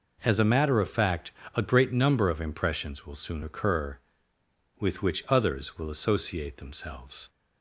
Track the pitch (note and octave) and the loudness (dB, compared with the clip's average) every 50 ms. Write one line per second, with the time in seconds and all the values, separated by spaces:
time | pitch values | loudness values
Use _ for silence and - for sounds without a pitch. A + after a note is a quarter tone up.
0 | _ _ _ _ - B2 G#2 G2 G#2+ G#2+ A#2+ C3+ D3+ C#3 C3 A2 F#2 - - - | _ _ _ _ 2 2 4 4 4 4 4 4 4 4 2 2 2 0 0 2
1 | G#2+ F#2+ F2 D#2+ - - _ - - - - A#2+ G2+ - B2 B2 C3 B2+ B2 B2 | 2 2 0 -2 -6 -14 _ -18 -20 -6 -4 -4 0 4 4 4 4 4 2 2
2 | C3 C#3+ C#3+ A2 G#2 F2+ D#2+ D2 D#2+ D#2 D2+ - - E2+ D#2 - - D#2 C#2 - | 2 4 4 4 4 2 2 0 -2 -6 -2 0 0 0 0 -2 -6 -8 -10 -10
3 | - D2 D2 - - - E2+ D2+ D2 D2+ - - - G#2 F2+ D#2+ D2 C#2 C#2 - | -12 -12 -12 -10 -8 -6 -6 -6 -6 -8 -6 -2 0 2 2 2 -2 -4 -10 -12
4 | _ _ _ _ _ _ _ _ _ _ _ _ _ _ _ _ G#2 F#2+ - - | _ _ _ _ _ _ _ _ _ _ _ _ _ _ _ _ -2 -2 -2 0
5 | G2+ F#2 - - - - C3+ C3 A2 F2 C#2 C2+ C#2+ - - - D#2+ D#2 D2+ - | -2 -2 -2 -2 0 2 2 4 4 2 -2 -2 -8 -10 -8 -8 -8 -6 -6 -2
6 | - - G#2 F#2+ - - - E2+ D2 D2 C#2+ - - C#2 - - - E2 C#2 C2+ | 0 0 0 0 0 -4 -6 -6 -6 -6 -10 -12 -14 -12 -12 -10 -10 -10 -10 -12
7 | C2+ C#2 - - - - _ _ _ _ _ _ | -14 -16 -16 -16 -16 -18 _ _ _ _ _ _